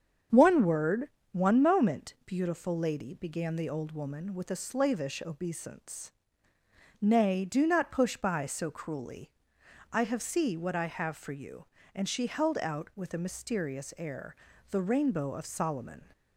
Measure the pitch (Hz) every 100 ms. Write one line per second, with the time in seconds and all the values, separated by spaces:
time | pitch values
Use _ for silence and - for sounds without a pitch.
0 | _ _ _ 226 339 339 175 156 156 214
1 | 294 _ _ 175 185 240 302 381 214 135
2 | - _ - 180 175 165 185 170 165 151
3 | 135 185 170 160 165 165 160 151 156 156
4 | 143 147 190 180 180 185 - 254 277 208
5 | 139 - - 147 175 160 - - - -
6 | - _ _ _ _ _ _ _ - _
7 | 208 233 202 185 190 262 320 349 262 -
8 | 254 - 196 165 143 - 160 - - 151
9 | 156 - 147 _ _ _ - - - 214
10 | 220 233 - 349 294 165 175 180 165 -
11 | 160 151 - 143 113 62 - _ - -
12 | 196 - 240 - 311 311 160 151 - -
13 | 180 170 180 - - 220 151 135 135 -
14 | 165 131 - - - - _ 202 185 254
15 | 294 170 139 - - - 160 139 151 -
16 | - _ _